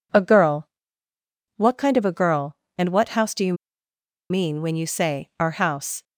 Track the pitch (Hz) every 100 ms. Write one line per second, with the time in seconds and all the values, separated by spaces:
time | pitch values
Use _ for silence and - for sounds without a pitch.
0 | _ 208 185 220 160 147 - _ _ _
1 | _ _ _ _ _ - 220 254 277 254
2 | 202 170 175 151 143 _ _ - 180 185
3 | 226 233 220 - 185 180 _ _ _ _
4 | _ _ _ 185 170 151 165 160 160 -
5 | 170 139 - _ 165 156 175 143 - -
6 | _